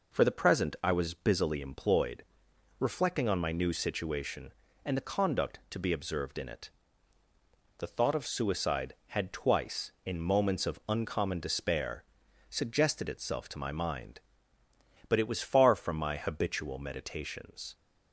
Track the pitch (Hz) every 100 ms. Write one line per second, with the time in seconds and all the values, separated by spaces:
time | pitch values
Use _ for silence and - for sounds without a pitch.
0 | _ - 120 - 175 151 82 - 92 87
1 | 82 - - 90 80 76 69 67 - 90
2 | 64 - - _ _ _ _ _ 127 -
3 | 180 180 120 92 82 82 90 82 85 -
4 | 80 73 69 - 65 _ _ _ - 135
5 | - - 190 104 67 - _ - 90 80
6 | - 78 69 - 64 58 - _ _ _
7 | _ _ _ _ _ _ _ - - -
8 | 123 151 - - 107 90 - 69 65 -
9 | _ 107 95 - 135 95 64 - - _
10 | - 87 85 101 101 92 85 78 - 110
11 | 110 - 98 90 82 - - 80 64 58
12 | _ _ _ _ _ - 120 131 151 -
13 | - - - 64 - 76 69 76 85 67
14 | 52 - _ _ _ _ _ _ _ _
15 | - 110 110 113 - 135 131 104 - 80
16 | 76 71 - 78 85 - 73 67 69 65
17 | - 80 73 - - - - - _ _
18 | _